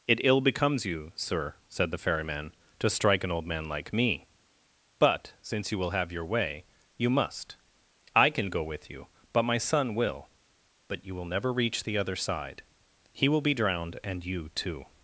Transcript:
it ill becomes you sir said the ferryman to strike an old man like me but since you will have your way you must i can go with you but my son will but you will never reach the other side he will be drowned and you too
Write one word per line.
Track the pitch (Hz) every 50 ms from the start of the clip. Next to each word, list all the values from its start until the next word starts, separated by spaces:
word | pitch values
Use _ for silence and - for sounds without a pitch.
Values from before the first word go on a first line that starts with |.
| _
it | - 117 113 -
ill | 135 131 135
becomes | 131 139 123 - 143 147 147 123 -
you | 95 85 78 76 80 -
sir | - - - 95 82 73 78 - - _ _
said | - - 92 82
the | 85
ferryman | 85 - 92 82 80 78 78 76 73 73 76 - _ _ _ _ _
to | - 110
strike | - - - 104 98 95 -
an | 90
old | 87 82 80
man | 85 82 80 78 78
like | 76 76 76 - -
me | 110 123 120 85 71 - _ _ _ _ _ _ _ _ _ _ _ _ _ _ _
but | 151 135 82 76 - - - _
since | - - - 107 101 -
you | 110 95
will | 92 87
have | 98 95 90 87
your | 87 85 82
way | 82 107 117 98 73 73 76 - _ _ _ _ _ _ -
you | 120 120
must | 127 139 117 - - - - - - _ _ _ _ _ _ _ _ _ _ - _
i | 113 123 151
can | 151 135 101 95
go | - 87 78
with | 78 78 - - -
you | - 65 - - _ _ _ _
but | - 117 117
my | 120 117 117
son | - - - 147 135 120 104
will | 110 120 95 69 69 69 _ _ _ _ _ _ _ _ _ _ _ _ _
but | 98 - -
you | 95 92
will | 90 90
never | 85 87 98 110 127
reach | 123 123 120 113 - - -
the | 117 107 104
other | 98 95 92
side | - - - 90 78 71 67 - - - _ _ _ _ _ _ _ _ _
he | _ - 135 139
will | 151 156
be | 143 147 143
drowned | 120 110 98 90 85 85 82 85 -
and | - 101 95 90 85
you | 90 92 87 78 76
too | _ - - 95 80 69 67 - _ _